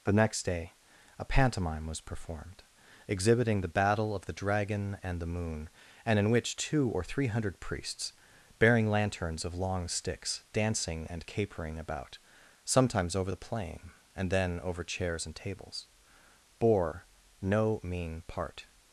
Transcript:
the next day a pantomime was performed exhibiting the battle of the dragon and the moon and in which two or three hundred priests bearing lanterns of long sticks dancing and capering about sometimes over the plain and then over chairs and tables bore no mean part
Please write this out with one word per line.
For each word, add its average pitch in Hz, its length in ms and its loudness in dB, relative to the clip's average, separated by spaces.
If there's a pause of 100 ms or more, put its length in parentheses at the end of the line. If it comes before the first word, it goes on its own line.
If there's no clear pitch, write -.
the 101 100 4
next 107 300 4
day 87 300 -4 (460)
a - 60 -6
pantomime 87 600 4
was 80 160 -8
performed - 640 -10 (440)
exhibiting 110 540 4
the 90 60 -2
battle 101 480 2
of 92 100 -6
the 85 80 -8
dragon 101 720 -2
and 87 160 -4
the 85 80 -4
moon 82 420 -6 (360)
and 110 120 4
in 104 140 4
which 117 240 2
two 143 340 0
or 90 140 -2
three 139 240 -2
hundred 107 320 -2
priests - 540 -8 (440)
bearing 113 320 6
lanterns 101 560 0
of 90 120 -6
long 92 300 -2
sticks - 560 -6 (100)
dancing 107 540 0
and 85 200 -8
capering 80 500 -6
about 76 400 -8 (480)
sometimes 107 500 4
over 95 160 0
the 92 80 -4
plain 85 540 -8 (240)
and 92 160 -2
then 92 300 2
over 87 240 -4
chairs 85 420 -4
and 80 80 -12
tables - 540 -10 (720)
bore 92 460 4 (340)
no 107 420 2
mean 85 460 -6
part - 380 -8 (260)